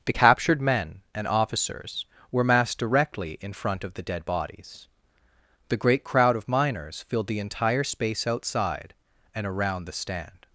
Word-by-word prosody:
The - - 0
captured 130 +6 +6
men 115 -10 0
and 105 0 -4
officers 110 +1 -1 0.3
were 125 0 +2
massed 120 -1 +4
directly 115 - 0
in 100 0 -9
front 100 -1 -4
of 95 -1 -8
the - - -9
dead 85 -3 -6
bodies. 90 0 -6 0.8
The - - +1
great 125 +2 +3
crowd 125 -2 +5
of 105 -2 -7
miners 125 - -1
filled 115 -4 -2
the 110 -2 -3
entire 115 +6 0
space 110 -4 -2
outside 115 +1 -2 0.4
and 110 -2 -5
around 95 -2 -2
the 90 - -11
stand. - - -6
110 Hz, 160 wpm, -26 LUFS, 95-125 Hz, 0.8 s, captured